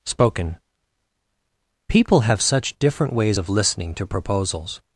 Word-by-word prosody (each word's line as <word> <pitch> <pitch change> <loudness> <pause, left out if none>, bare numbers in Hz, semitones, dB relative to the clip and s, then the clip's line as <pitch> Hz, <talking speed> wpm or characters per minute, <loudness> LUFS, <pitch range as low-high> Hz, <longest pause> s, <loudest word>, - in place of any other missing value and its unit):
Spoken 90 -9 0 1.3
People 210 -5 +5
have 110 -4 +1
such 135 -1 +1
different 145 -1 0
ways 110 -3 +1
of 100 -3 -4
listening 95 -5 0
to - - -6
proposals. 95 -2 -4
105 Hz, 120 wpm, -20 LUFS, 95-135 Hz, 1.3 s, People